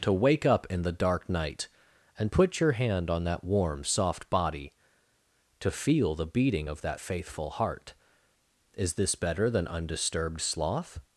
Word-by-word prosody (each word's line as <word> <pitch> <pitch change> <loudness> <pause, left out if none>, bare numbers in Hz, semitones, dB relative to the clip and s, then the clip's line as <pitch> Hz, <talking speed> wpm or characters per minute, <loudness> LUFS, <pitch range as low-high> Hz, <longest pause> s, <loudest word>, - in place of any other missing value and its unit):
To 105 - +2
wake 135 +10 +4
up - - +5
in 90 -1 -2
the 90 0 -1
dark 90 0 0
night, 80 -5 -3 0.5
and 105 0 -1
put 185 0 +4
your 160 -3 +5
hand 105 -8 0
on 85 0 0
that 85 +1 -3
warm 90 -7 0
soft - - 0
body, 70 0 -1 0.9
to - - 0
feel 140 - +2
the 80 +1 -3
beating 85 - +1
of 75 -1 -8
that - - -5
faithful - - -6
heart - - -4 0.8
is 90 -3 0
this 100 +2 +1
better 95 +7 +1
than 90 -8 +1
undisturbed 80 -1 -2
sloth? - - -2
90 Hz, 160 wpm, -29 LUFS, 80-110 Hz, 0.9 s, up